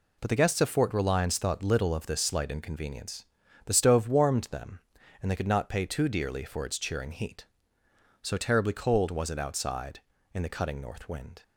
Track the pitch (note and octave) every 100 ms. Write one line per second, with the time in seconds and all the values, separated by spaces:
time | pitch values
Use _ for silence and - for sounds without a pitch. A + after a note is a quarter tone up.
0 | _ _ A#2 A#2 E3 - C#3 - A#2+ G#2
1 | G2 F#2 F2+ - F#2+ D#2+ G2 A2+ F#2 D#2+
2 | - D#2 - E2+ C#2+ D2 - D2+ D2+ B1+
3 | - - _ _ _ - - G#2+ B2+ A#2+
4 | G#2+ C#3 C#3+ C#3 - C2+ - F#2+ _ _
5 | - - F#2+ F#2 F#2+ G#2 - G#2 F#2 -
6 | D3+ G2 C#2 C2 - D#2 C2+ - - D#2
7 | C2+ E2+ A2 - - _ _ _ _ _
8 | _ _ - G2 - A#2 G#2 G2+ - A2+
9 | F2+ E2 D#2+ D2+ C#2+ - C#2 B1+ C2+ -
10 | _ _ _ G2 E2+ - E2 C#2 C2 -
11 | - D#2+ B1+ - _